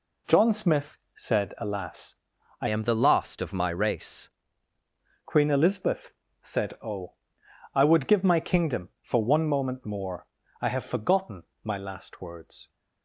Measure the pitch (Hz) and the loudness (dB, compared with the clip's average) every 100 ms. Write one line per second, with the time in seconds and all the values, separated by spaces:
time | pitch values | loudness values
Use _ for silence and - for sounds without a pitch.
0 | _ _ - 165 233 208 175 147 - _ | _ _ 4 6 6 2 2 2 0 _
1 | _ - - 107 101 - 104 101 87 - | _ -10 0 0 0 -6 -6 -4 -6 -8
2 | - - _ _ _ _ 127 107 107 113 | -10 -10 _ _ _ _ -4 -2 0 2
3 | 139 120 - - 87 95 87 87 107 92 | 4 2 0 -6 -4 -2 -2 0 -2 -2
4 | - - - _ _ _ _ _ _ _ | -6 -8 -10 _ _ _ _ _ _ _
5 | _ _ - 151 147 143 170 196 165 107 | _ _ -2 0 2 2 2 0 -4 -4
6 | - _ _ _ - - 104 - 113 101 | -8 _ _ _ -4 -2 -4 -8 -8 -6
7 | 90 _ _ _ _ - - 135 147 160 | -8 _ _ _ _ -20 -4 2 4 4
8 | - 202 185 170 - 175 165 117 90 _ | 4 4 4 2 2 0 2 -2 -6 _
9 | - 120 110 151 160 143 131 131 104 101 | -2 0 2 2 2 0 -2 -6 -6 -6
10 | 95 87 - _ _ _ 120 127 - 123 | -6 -8 -12 _ _ _ -4 -4 -4 -4
11 | 107 190 - 92 _ _ 104 101 98 95 | 0 0 -2 -14 _ _ -6 -4 -6 -10
12 | - - 87 85 - - - _ _ _ | -12 -10 -10 -10 -12 -12 -14 _ _ _